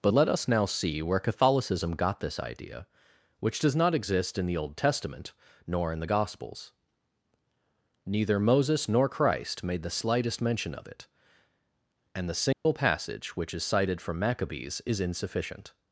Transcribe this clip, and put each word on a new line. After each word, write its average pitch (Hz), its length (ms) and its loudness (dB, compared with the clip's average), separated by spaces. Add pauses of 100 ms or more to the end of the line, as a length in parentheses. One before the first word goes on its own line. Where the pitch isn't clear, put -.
"But 101 120 4
let 139 180 4
us - 180 0
now 110 180 4
see 78 360 -2
where 87 180 2
Catholicism 113 720 2
got 90 280 -2
this 78 180 -6
idea, 60 480 -10 (540)
which - 180 -2
does 139 160 2
not 165 180 4
exist 98 440 0
in 92 80 0
the 87 120 0
Old 76 200 -6
Testament 71 560 -2 (340)
nor 87 240 0
in 80 80 -4
the 82 80 -4
Gospels. 101 680 -4 (1300)
Neither 104 340 2
Moses 135 480 4
nor 131 200 4
Christ 85 560 0
made 87 180 -2
the 87 80 -6
slightest 117 500 0
mention 117 340 -2
of - 120 -12
it, - 220 -18 (1040)
and 90 160 -4
the 82 40 -4
single 147 400 0
passage 80 600 -2
which 85 180 -4
is 85 100 -4
cited 95 360 2
from 85 200 -4
Maccabees 85 680 -4
is 104 140 0
insufficient. - 760 -4 (180)